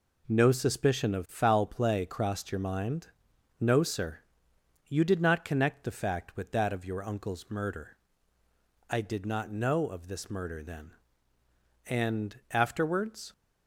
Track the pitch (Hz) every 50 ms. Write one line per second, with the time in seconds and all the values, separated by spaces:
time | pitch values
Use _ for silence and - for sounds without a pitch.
0 | _ _ _ _ _ - 113 113 117 127 131 127 - 131 - - - 139 131 -
1 | - 110 98 95 85 - - - 123 117 110 107 104 - - - 120 113 110 98
2 | 90 - - - 110 98 98 - - - - 95 95 95 92 95 98 113 143 165
3 | - - _ _ _ _ _ _ _ _ _ _ 117 117 123 143 165 - - -
4 | 92 82 80 - _ _ _ _ _ _ _ _ _ _ _ _ _ _ 139 151
5 | 165 165 196 170 170 165 170 170 - - 151 135 131 147 - - - 117 - -
6 | - 101 90 85 - - - - 92 - - 113 107 101 101 92 90 95 92 95
7 | 98 110 104 98 - 104 92 85 - _ 104 104 101 101 - 80 73 - - _
8 | _ _ _ _ _ _ _ _ _ _ _ _ _ _ _ _ _ _ 123 117
9 | 107 95 113 101 92 107 110 107 107 - 107 104 117 127 147 165 156 117 92 87
10 | 85 90 98 90 - - 104 95 90 85 80 78 76 85 85 78 78 80 - _
11 | _ _ _ _ _ _ _ _ _ _ _ _ _ _ _ _ _ - 127 120
12 | 117 113 110 110 107 104 - - _ _ - 117 120 120 - - 160 156 175 185
13 | 214 220 - - - - _ _ _ _ _ _ _